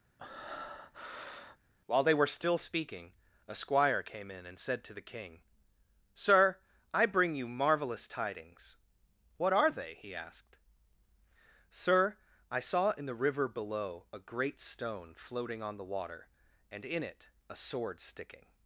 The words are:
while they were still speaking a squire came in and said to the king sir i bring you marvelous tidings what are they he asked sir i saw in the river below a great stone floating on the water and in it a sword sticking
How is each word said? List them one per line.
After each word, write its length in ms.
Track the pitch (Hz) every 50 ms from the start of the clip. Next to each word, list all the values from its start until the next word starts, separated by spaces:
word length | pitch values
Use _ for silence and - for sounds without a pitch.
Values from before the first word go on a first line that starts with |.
| _ _ _ _ - - - - - - - - - - - - - - _ - - - - - - - - - - - - _ _ _ _ _ _
while 180 | - 110 131 139
they 100 | 160 156
were 120 | 147 147
still 320 | 143 - - - 175 175 165
speaking 560 | - - - 165 156 - 104 90 87 87 _ _ _ _ _ _ _
a 80 | - 107
squire 480 | - - - 143 139 143 143 123 101
came 280 | 92 - - 107 101 98
in 160 | 95 92 90
and 120 | 90 92 92
said 260 | - - 127 117 -
to 100 | - 104
the 80 | 101
king 400 | - - - 117 104 87 82 85 _ _ _ _ _ _ _ _ _ _ _ _ _ _ _
sir 460 | - - - 202 185 190 190 185 - _ _ _ _ _ _ -
i 100 | 175 226
bring 320 | 214 185 190 180 170 156
you 100 | 139 123
marvelous 600 | 117 123 123 139 151 156 147 147 123 117 107 - -
tidings 720 | - 127 113 104 95 87 80 82 - - - - - _ _ _ _ _ _ _ _ _ _ _ _
what 140 | _ 160 185
are 200 | 185 202 269 320
they 240 | - - 87 82 82
he 180 | - - 101 90
asked 460 | 85 82 85 - - - _ - _ _ _ _ _ _ _ _ _ _ _ _ _ _ _ _ _ _ _ _ _ _ _
sir 460 | - - - 175 185 185 185 208 202 _ _ _ _ _ _ _
i 80 | 123 127
saw 320 | - - - 180 185 214
in 140 | - - 143
the 180 | 139 123 113 131
river 240 | 147 135 143 135
below 580 | 123 104 120 107 104 107 107 104 95 85 85 - _ -
a 60 | 98
great 400 | 95 - 113 120 131 143 - -
stone 560 | - - - - 123 117 110 95 85 82 80
floating 480 | - - - 120 123 120 117 117 110 110
on 120 | 107 104
the 160 | 101 98 92
water 380 | 98 95 90 85 85 87 - _ _ _ _ _ _ _ _ _
and 160 | 101 104 104
in 160 | - 165 170
it 300 | 139 92 - _ - - _ _ _ _
a 60 | 101
sword 440 | - - - - 127 117 101 87 -
sticking 520 | - - - - 85 - - - _ _ _ _ _